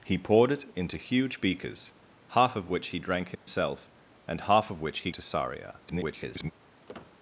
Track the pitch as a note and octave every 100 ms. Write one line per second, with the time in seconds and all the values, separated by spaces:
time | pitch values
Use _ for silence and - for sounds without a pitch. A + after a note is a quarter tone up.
0 | - F#2 - G#2+ B2+ C#3 - - F2 -
1 | - B2+ C3 - G2 F2 B1 A1+ - -
2 | - - - A#2+ B2+ A2 F2 F2 - F2+
3 | E2+ F2+ F2 - - - D#2 C#2+ - -
4 | - - - E2+ - G#2+ G#2+ F2 D#2 -
5 | F#2 - - E2 B1+ C2+ - - - E2+
6 | D#2+ - C2 - D#2 - - - - -
7 | - -